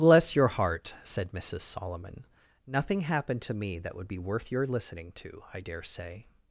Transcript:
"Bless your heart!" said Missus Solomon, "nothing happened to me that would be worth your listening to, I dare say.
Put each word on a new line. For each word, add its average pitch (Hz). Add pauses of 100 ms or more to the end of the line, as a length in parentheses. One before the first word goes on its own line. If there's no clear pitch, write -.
"Bless 165
your 135
heart!" 87
said -
Missus -
Solomon, 92 (400)
"nothing 147
happened 147
to -
me 101
that 87
would 95
be 92
worth 95
your 127
listening 90
to, - (100)
I 95
dare 85
say. 87 (240)